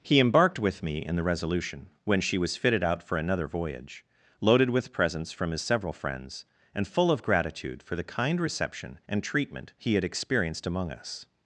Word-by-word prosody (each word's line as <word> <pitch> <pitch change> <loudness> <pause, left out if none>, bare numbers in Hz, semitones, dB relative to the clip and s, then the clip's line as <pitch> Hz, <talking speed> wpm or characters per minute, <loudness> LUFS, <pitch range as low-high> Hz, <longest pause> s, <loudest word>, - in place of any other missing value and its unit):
He 145 - +6
embarked 155 +7 +6
with 95 -3 0
me 80 -1 -4
in 80 - -3
the 85 - 0
Resolution, 85 -1 -2
when 100 -3 +3
she 90 +2 +1
was 85 -2 -1
fitted 115 -7 +3
out 85 0 0
for 90 +1 -2
another 85 0 -1
voyage, 75 -4 -7 0.4
loaded 125 +5 +6
with 125 0 0
presents 80 -1 0
from 85 +1 -3
his 80 -1 -3
several 115 -4 0
friends, 65 -1 -8 0.3
and 100 -1 -2
full 175 -1 +3
of 145 -8 +1
gratitude 85 -7 -1
for - - -6
the - - -4
kind 145 +9 -1
reception 165 -3 -4
and 105 0 -2
treatment 150 -2 -3
he 115 - -1
had 100 -2 +3
experienced 80 -2 -1
among 90 -1 -3
us. - - -10
90 Hz, 195 wpm, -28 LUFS, 80-120 Hz, 0.4 s, He